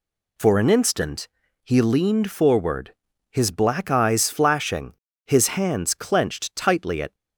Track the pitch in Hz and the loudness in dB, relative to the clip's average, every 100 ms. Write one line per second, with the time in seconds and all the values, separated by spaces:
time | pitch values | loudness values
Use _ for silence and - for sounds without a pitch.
0 | _ _ _ _ 113 101 117 226 226 - | _ _ _ _ 2 4 4 2 0 -4
1 | 76 71 - _ _ _ - 123 113 135 | -6 -8 -14 _ _ _ 0 2 4 2
2 | 190 220 202 - 151 117 85 67 67 _ | 0 0 -2 2 2 4 0 -6 -10 _
3 | _ _ _ - 110 85 110 147 - 131 | _ _ _ -2 -2 0 0 0 -2 0
4 | 110 113 - - 147 147 - 85 69 _ | 2 0 -2 0 0 0 -4 -6 -8 _
5 | _ _ - 135 - 185 190 120 85 - | _ _ 0 2 2 -2 -2 -2 -4 -6
6 | - 196 110 - - - - 175 - 80 | -2 0 0 -6 -10 -4 -2 -2 -2 -6
7 | 71 _ _ | -6 _ _